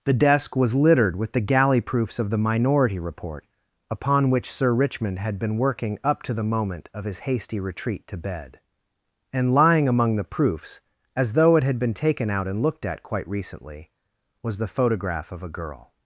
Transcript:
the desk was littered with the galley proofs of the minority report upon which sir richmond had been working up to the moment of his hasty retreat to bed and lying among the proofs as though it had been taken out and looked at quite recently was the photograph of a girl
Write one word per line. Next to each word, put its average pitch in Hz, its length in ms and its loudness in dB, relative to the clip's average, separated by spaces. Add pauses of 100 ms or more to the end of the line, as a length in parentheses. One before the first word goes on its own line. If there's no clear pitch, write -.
the 139 100 2
desk 143 420 4
was 123 180 2
littered 135 420 6
with 107 180 -4
the 110 140 0
galley 135 320 4
proofs 117 380 -2
of 104 140 -2
the 110 60 0
minority 113 640 2
report 82 460 -8 (460)
upon 139 380 2
which 127 200 0
sir 127 240 0
richmond 117 460 0
had 104 180 -4
been 107 200 -2
working 120 440 -2
up 143 220 -2
to 131 100 -6
the 107 120 -2
moment 107 480 -4
of 104 100 -8
his 98 160 -6
hasty 120 400 -4
retreat 95 480 -6
to - 80 -8
bed 80 420 -10 (760)
and 127 200 0
lying 151 360 4
among 120 260 2
the 104 80 0
proofs - 560 -2 (340)
as 120 200 -2
though 160 240 6
it 139 80 2
had 135 120 -2
been 117 160 -2
taken 143 360 -2
out 98 180 -2
and 101 160 -2
looked 151 220 -2
at 82 180 -6
quite 101 240 -6
recently 78 640 -8 (500)
was 107 180 -4
the 110 80 -2
photograph 95 680 -2
of 87 100 -10
a 87 60 -10
girl 76 420 -10 (140)